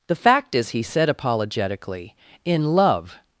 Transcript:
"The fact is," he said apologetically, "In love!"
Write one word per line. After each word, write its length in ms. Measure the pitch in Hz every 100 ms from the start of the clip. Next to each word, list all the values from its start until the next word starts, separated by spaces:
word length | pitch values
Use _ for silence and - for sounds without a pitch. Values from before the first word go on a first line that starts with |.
| -
"The 80 |
fact 400 | 170 233 277 277
is," 140 | - -
he 120 | 120
said 280 | 110 165 147
apologetically, 1040 | 135 131 113 104 113 98 101 - 92 87 _ _ -
"In 300 | - 165 151
love!" 460 | 175 196 92 87 - _ _